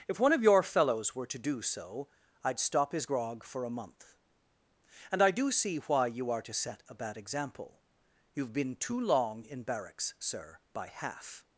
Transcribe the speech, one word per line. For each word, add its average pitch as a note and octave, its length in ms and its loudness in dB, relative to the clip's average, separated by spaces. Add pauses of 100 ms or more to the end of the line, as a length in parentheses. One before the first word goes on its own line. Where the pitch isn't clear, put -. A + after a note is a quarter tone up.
If F#3+ 120 -4
one C#4 140 6
of C4+ 100 2
your G3+ 200 10
fellows B2+ 520 2
were B2+ 120 -4
to B2+ 120 -10
do B2+ 220 -4
so, G2+ 460 -8 (360)
I'd C3 160 0
stop - 320 0
his D#3+ 140 -2
grog A#2 400 -2
for B2+ 220 -6
a A#2+ 40 -4
month, - 480 -10 (920)
and F#3 100 0
I G3 100 8
do B3+ 200 0
see F#3 260 -2
why C#3 300 2
you A#2+ 240 -4
are A2+ 100 -2
to A2+ 120 -12
set G#2+ 360 -6
a A#2+ 60 -18
bad A2 220 -8
example; B2+ 640 -8 (520)
you've B2+ 200 -4
been C3 220 -2
too A#3+ 240 -4
long B2 460 2
in B2+ 180 -10
barracks, G#2+ 560 -6
sir, D#2+ 400 -10 (140)
by F#2+ 140 -8
half. - 580 -10 (140)